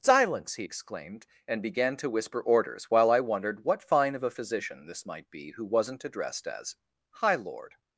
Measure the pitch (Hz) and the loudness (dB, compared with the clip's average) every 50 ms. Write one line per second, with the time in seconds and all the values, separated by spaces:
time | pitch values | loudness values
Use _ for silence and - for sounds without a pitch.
0 | - 269 254 269 254 196 147 98 85 - - - 101 85 - - - - 107 85 | 8 8 6 6 6 2 0 -6 -6 -10 -10 -10 -10 -10 -10 -14 -12 -10 -10 -10
1 | 73 85 101 110 - _ _ _ _ - 117 110 98 113 90 123 123 127 139 135 | -10 -12 -14 -16 -16 _ _ _ _ -4 -4 -4 -4 -4 0 0 0 0 0 -4
2 | - 135 110 110 110 - - 120 - 117 117 113 104 - - - - _ 113 113 | -6 -2 -2 -2 -2 -2 -8 -4 2 4 4 4 4 2 -8 -14 -2 _ 6 6
3 | 113 113 117 123 131 113 107 98 98 107 104 101 107 151 190 196 - _ 165 143 | 8 8 6 4 4 0 -2 -2 -2 -4 -6 -2 -2 -2 -2 -2 0 _ 2 4
4 | 139 139 139 127 127 120 - - 117 101 113 101 - - 71 67 76 80 87 - | 4 2 -2 -4 -4 -6 -4 -6 -6 -4 -4 -4 -4 -6 -12 -14 -14 -14 -14 -14
5 | - 92 82 80 78 _ - 76 73 76 73 110 113 95 110 113 107 127 131 131 | -12 -12 -12 -12 -12 _ -16 -14 -14 -14 -10 -10 -6 0 2 2 2 0 -6 -10
6 | - 147 - 101 78 62 - - _ - 53 52 62 - - _ _ _ _ _ | -12 -10 -8 -6 -8 -6 -8 -10 _ -10 -12 -10 -12 -14 -16 _ _ _ _ _
7 | _ _ _ - - 214 185 135 98 90 64 - - - _ _ _ _ _ | _ _ _ -2 0 0 0 0 -2 -10 -12 -12 -16 -18 _ _ _ _ _